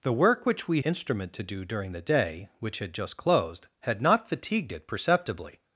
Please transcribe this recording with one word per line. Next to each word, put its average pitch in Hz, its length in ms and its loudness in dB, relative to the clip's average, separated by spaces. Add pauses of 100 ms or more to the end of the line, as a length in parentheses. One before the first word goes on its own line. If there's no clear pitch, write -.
The 127 100 2
work 196 340 4
which - 200 0
we 160 160 2
instrument 110 500 -2
to - 80 -8
do 95 240 -6
during 95 280 -4
the 87 80 -6
day 98 480 0 (100)
which 110 180 -6
had 92 160 -8
just - 240 -8
closed 90 480 0 (160)
had 107 180 -2
not 180 300 4
fatigued 165 420 -2
it 80 140 -8
perceptibly. 107 760 -2 (140)